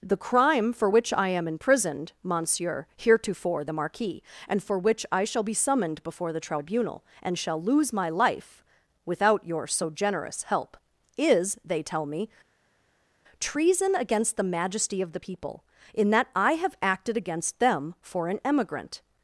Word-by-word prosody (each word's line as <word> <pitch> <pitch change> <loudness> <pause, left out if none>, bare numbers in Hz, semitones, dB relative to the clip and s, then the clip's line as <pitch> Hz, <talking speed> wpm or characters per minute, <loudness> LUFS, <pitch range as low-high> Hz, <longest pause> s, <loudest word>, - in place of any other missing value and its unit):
"The 200 0 0
crime 245 - +4
for 220 -3 +1
which 230 +4 +4
I 195 - +2
am 175 -2 -1
imprisoned, 160 - +1
Monsieur 170 -1 -1
heretofore 185 -9 +2
the 160 - -6
Marquis, 155 +6 -5 0.3
and 195 -1 -1
for 200 -3 -1
which 220 +3 +1
I 190 +3 +2
shall 225 +1 -1
be 225 - -4
summoned 200 - +1
before 165 +1 -6
the 160 - -4
tribunal, 165 +10 -4 0.2
and 180 -1 -3
shall 160 -1 -3
lose 275 - +3
my 190 -5 -1
life 165 +2 0 0.4
(without 200 +3 +3
your 160 -3 -5
so 165 +1 0
generous 205 +7 -3
help), - - -3 0.4
is, 205 - +3
they 155 -4 -2
tell 155 -1 -4
me, 170 +10 -6 1.1
treason 370 +5 +2
against 225 -7 +1
the 205 - 0
majesty 190 +3 -1
of 175 -4 -4
the 180 - -7
people, 185 0 -11 0.3
in 215 -1 +2
that 230 +4 +5
I 295 - +4
have 370 +4 -3
acted 190 +5 0
against 170 -5 -4
them 175 - +2
for 175 -2 -5
an 200 +4 -3
emigrant. 245 - -2
190 Hz, 160 wpm, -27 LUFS, 170-225 Hz, 1.1 s, that